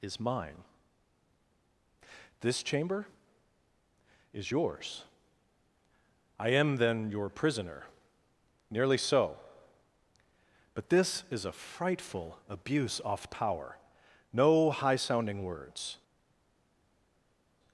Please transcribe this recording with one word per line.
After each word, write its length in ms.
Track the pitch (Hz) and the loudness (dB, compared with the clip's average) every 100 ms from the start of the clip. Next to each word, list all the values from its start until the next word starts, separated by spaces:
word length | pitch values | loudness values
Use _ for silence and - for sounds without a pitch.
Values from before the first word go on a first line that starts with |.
"Is 180 | 101 - | -10 -4
mine." 440 | 117 127 80 80 - _ _ _ _ _ _ _ _ _ _ _ _ _ - - - _ | -2 -2 -6 -12 -20 _ _ _ _ _ _ _ _ _ _ _ _ _ -20 -20 -20 _
"This 240 | 117 123 | -2 -2
chamber?" 440 | - 143 170 196 208 - _ _ _ _ _ _ _ _ _ _ _ | -2 -2 0 -4 -6 -18 _ _ _ _ _ _ _ _ _ _ _
"Is 180 | - 98 | -10 -2
yours." 540 | 131 131 71 - - - _ _ _ _ _ _ _ _ _ _ _ _ - | 0 0 -4 -12 -14 -16 _ _ _ _ _ _ _ _ _ _ _ _ -2
"I 100 | 110 | 2
am, 280 | 135 151 135 | 4 4 4
then, 340 | 117 113 107 | 4 2 -2
your 180 | 104 101 | -4 -4
prisoner?" 580 | - 156 117 90 71 - - _ _ _ _ _ _ _ | 0 0 0 -6 -10 -16 -20 _ _ _ _ _ _ _
"Nearly 260 | 110 135 131 | 0 2 2
so." 420 | - 139 90 71 - - - _ _ _ _ _ _ _ _ _ _ | 4 4 4 -2 -18 -20 -20 _ _ _ _ _ _ _ _ _ _
"But 160 | - - | -10 2
this 340 | 180 185 - - | 4 4 -4 -6
is 140 | 117 | -6
a 80 | 98 | -6
frightful 880 | - - - 175 180 - 95 82 - - | -8 -16 -4 -2 -2 -6 -8 -8 -14 -14
abuse 540 | 98 - 147 117 - | -12 -2 0 0 -4
off 280 | 107 101 - | -4 -6 -6
power!" 480 | - 110 85 67 - _ _ - - _ | -4 -2 -2 -6 -14 _ _ -20 -20 _
"No 400 | 113 143 160 160 | 4 6 6 4
high 240 | 139 139 | 2 2
sounding 480 | 131 - 120 110 101 | 2 2 0 0 -4
words! 540 | 92 80 65 - - - _ _ _ _ _ _ _ _ _ _ _ _ _ _ _ _ _ | -6 -8 -12 -12 -12 -14 _ _ _ _ _ _ _ _ _ _ _ _ _ _ _ _ _